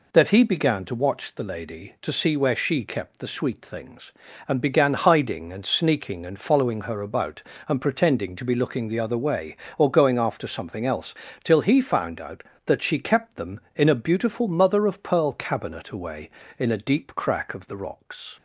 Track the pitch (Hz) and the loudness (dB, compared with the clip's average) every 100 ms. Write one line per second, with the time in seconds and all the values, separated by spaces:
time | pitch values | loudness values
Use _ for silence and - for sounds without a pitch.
0 | _ 170 147 214 247 170 139 101 95 120 | _ 6 8 6 6 4 2 2 -2 -2
1 | 139 - - - 104 85 80 82 98 _ | -2 -2 -10 -8 -6 -6 -8 -12 -16 _
2 | - - 160 147 135 117 - 151 104 - | -6 -2 0 2 2 0 0 -2 -2 -8
3 | - _ 113 - 139 104 - 85 64 - | -8 _ -10 -4 -4 -4 -12 -12 -12 -18
4 | - _ - - - 135 139 131 143 131 | -20 _ -20 -16 -4 -2 2 2 2 4
5 | - 160 120 80 82 92 101 - 160 147 | 4 4 2 -6 -8 -10 -4 0 2 0
6 | - 90 87 98 - 147 123 110 110 107 | -4 -8 -8 -10 0 2 2 -2 -6 -6
7 | 104 120 80 - - - - 139 143 - | -4 -4 -4 -8 -20 -16 -4 0 0 2
8 | 170 123 95 90 123 120 120 131 110 113 | 2 2 -2 -6 -2 0 0 -4 -4 -4
9 | 110 120 143 110 80 - - - 143 156 | -2 -2 -2 -4 -6 -14 -16 2 4 6
10 | 135 123 113 - 127 - 120 113 123 101 | 4 4 0 -2 -10 -8 -8 -6 -4 -4
11 | - - - - - 156 - 262 254 135 | -6 -16 -20 -14 2 4 6 2 4 0
12 | 85 82 76 82 - _ - 135 - 139 | -2 -8 -12 -14 -18 _ -2 0 0 -4
13 | - 226 226 - 85 101 _ - 151 127 | 0 0 0 -10 -8 -10 _ 2 4 4
14 | 160 180 233 - 233 165 185 208 208 - | 0 0 0 -2 -2 2 2 2 0 -4
15 | - 175 151 - - 131 85 80 - 104 | 0 2 2 -4 -4 -4 -4 -10 -10 -10
16 | 85 78 76 - - - 120 107 - 143 | -8 -10 -14 -20 -20 -4 -2 -2 0 -2
17 | - - - 92 - 98 - 101 90 - | -2 -6 -2 -2 -4 -10 -10 -10 -10 -12
18 | _ - - - | _ -16 -16 -18